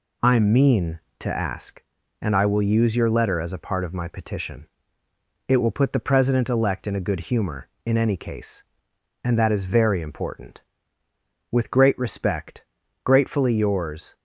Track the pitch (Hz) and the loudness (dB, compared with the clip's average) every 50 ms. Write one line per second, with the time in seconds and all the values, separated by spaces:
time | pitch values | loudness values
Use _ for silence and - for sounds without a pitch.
0 | _ _ _ _ - 123 123 117 107 101 110 127 139 139 127 101 87 82 82 80 | _ _ _ _ 2 2 4 4 4 4 4 4 6 4 4 2 0 -2 -4 -8
1 | _ _ _ _ - 104 78 - 90 73 58 - - - _ - _ _ _ _ | _ _ _ _ -6 -4 -4 -2 -4 -6 -6 -8 -12 -16 _ -20 _ _ _ _
2 | _ _ _ _ - 110 104 98 101 104 101 104 104 101 107 110 117 113 107 120 | _ _ _ _ -2 0 2 2 2 2 2 0 0 2 2 2 2 2 2 2
3 | 117 113 110 117 117 104 90 82 82 85 92 87 - - 101 92 92 82 90 90 | 0 2 2 2 2 0 0 -2 -4 -6 -8 -10 -6 -4 -4 -2 -2 -4 -4 -6
4 | 85 82 - 87 - - 104 82 - - 71 65 76 _ _ _ _ _ _ _ | -6 -6 -8 -12 -10 -8 -8 -8 -8 -10 -12 -14 -16 _ _ _ _ _ _ _
5 | _ _ _ _ _ _ _ _ _ - 131 123 107 117 - - 143 - - 127 | _ _ _ _ _ _ _ _ _ 0 0 2 2 0 0 0 -2 0 0 -6
6 | _ - 139 135 131 131 131 131 120 120 123 113 113 104 95 - - 107 98 98 | _ 2 2 2 2 2 2 2 2 2 2 2 0 0 -2 -2 -4 -4 -4 -2
7 | 90 101 98 87 85 - 123 117 101 85 71 67 - _ _ _ _ 117 113 113 | -2 -2 -4 -4 -2 -2 -2 0 0 -2 -6 -10 -14 _ _ _ _ -2 0 0
8 | 113 113 98 87 - - 73 64 - - - - _ _ _ _ _ _ _ _ | 2 0 -2 -2 -6 -10 -10 -10 -10 -12 -14 -14 _ _ _ _ _ _ _ _
9 | _ _ _ _ - 123 120 113 110 110 107 98 95 92 98 117 113 110 101 87 | _ _ _ _ -2 0 2 2 2 2 2 0 -2 0 2 2 2 2 0 -2
10 | 80 76 76 - 92 78 - - 62 - - - _ _ _ _ _ _ _ _ | -4 -6 -6 -6 -6 -6 -6 -10 -16 -18 -18 -20 _ _ _ _ _ _ _ _
11 | _ _ _ _ _ _ _ _ _ _ - 120 110 - - 127 135 139 - - | _ _ _ _ _ _ _ _ _ _ -2 -2 -2 0 2 4 4 4 4 0
12 | 127 113 - - - 107 87 78 - - _ - _ _ _ _ _ _ _ _ | -4 -4 -4 -2 -2 -2 -2 -2 -8 -12 _ -20 _ _ _ _ _ _ _ _
13 | _ - 131 139 139 - - 147 135 123 117 107 104 104 101 92 85 78 76 78 | _ 2 4 4 2 2 -2 0 0 2 2 2 2 0 0 -2 -2 -4 -8 -10
14 | - - _ _ | -14 -18 _ _